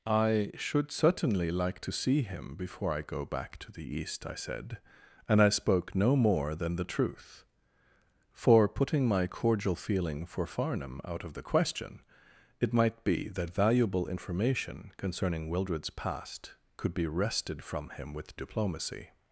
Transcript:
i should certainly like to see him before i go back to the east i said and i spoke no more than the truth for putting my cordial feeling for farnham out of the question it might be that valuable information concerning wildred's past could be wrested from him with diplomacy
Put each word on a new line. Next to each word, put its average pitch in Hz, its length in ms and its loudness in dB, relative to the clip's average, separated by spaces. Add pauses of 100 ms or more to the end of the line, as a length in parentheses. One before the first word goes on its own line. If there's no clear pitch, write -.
i 110 500 4
should - 360 0
certainly 104 600 2
like 90 300 0
to - 100 -6
see 131 320 2
him 92 320 -8
before 90 360 -4
i 76 120 -2
go 71 200 -6
back 65 360 -6
to - 120 -14
the 80 140 -10
east 73 400 -6
i - 80 -8
said 65 460 -8 (500)
and 107 100 6
i 104 100 8
spoke 95 440 2
no 107 220 4
more 87 400 2
than 85 200 -2
the 87 140 -4
truth - 560 -4 (880)
for 113 360 6
putting 139 400 0
my 92 200 2
cordial 104 480 0
feeling 85 500 -2
for 85 220 -4
farnham 71 580 -4
out 87 180 -6
of 80 100 -10
the - 100 -10
question - 580 -2 (580)
it 113 140 2
might 117 300 4
be 90 260 2
that 87 240 -4
valuable 104 540 4
information 98 920 -2
concerning 87 520 -2
wildred's 87 420 -2
past - 640 -8 (220)
could 87 180 -2
be 85 100 0
wrested 80 580 -2
from 76 280 -6
him 69 200 -10
with 73 240 -10
diplomacy 82 760 -4 (220)